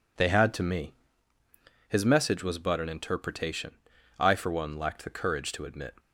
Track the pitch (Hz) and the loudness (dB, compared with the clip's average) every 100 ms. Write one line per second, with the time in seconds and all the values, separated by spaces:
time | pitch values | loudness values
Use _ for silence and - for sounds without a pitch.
0 | _ - 90 101 110 - 90 90 76 _ | _ 0 4 6 4 2 -2 -2 -6 _
1 | _ _ _ _ _ _ _ _ _ 104 | _ _ _ _ _ _ _ _ _ 2
2 | 104 151 147 92 92 85 90 82 80 80 | 4 4 4 0 -2 -2 -2 0 -2 -6
3 | - 87 - - 82 - - - _ _ | -4 -4 -4 -4 -6 -6 -10 -14 _ _
4 | _ - 92 98 92 82 78 76 76 - | _ 0 2 2 0 -2 -4 -4 -4 -4
5 | - - 98 76 69 - 71 71 67 - | -12 -4 -2 -2 -6 -8 -10 -10 -12 -14
6 | _ | _